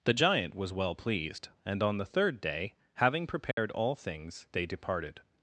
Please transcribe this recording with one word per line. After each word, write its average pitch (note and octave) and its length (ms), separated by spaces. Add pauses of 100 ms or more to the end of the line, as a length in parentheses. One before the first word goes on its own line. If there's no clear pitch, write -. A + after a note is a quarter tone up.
The A#2+ 120
giant C#3 400
was F#2+ 180
well F#2 220
pleased, E2 540 (140)
and G2+ 200
on G#2 140
the F#2+ 100
third F3+ 340
day, D#2+ 320 (220)
having D3+ 320
prepared A2+ 440
all B2 240
things, D#2+ 580
they F2 120
departed. E2+ 540 (240)